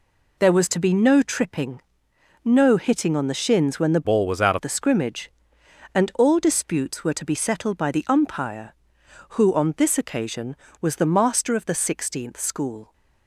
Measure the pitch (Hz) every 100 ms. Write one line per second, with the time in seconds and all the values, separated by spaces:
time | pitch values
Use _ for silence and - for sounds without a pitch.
0 | _ _ _ _ 196 180 180 175 185 190
1 | 233 277 - - 214 - 131 123 _ _
2 | _ _ _ _ 233 247 277 214 - 233
3 | 170 151 139 135 - 220 143 - 160 165
4 | 104 110 95 92 101 92 - - 277 240
5 | 123 - - _ _ _ _ _ - 190
6 | 190 - 262 330 320 - - 156 135 -
7 | 165 147 151 151 - 214 220 196 147 151
8 | - 277 294 - 123 107 110 _ _ _
9 | _ - - - 208 - 151 151 311 -
10 | - 123 113 - 117 143 - _ 165 -
11 | 160 185 240 - - 226 - 165 - -
12 | - 135 120 - - - 135 110 107 _
13 | _ _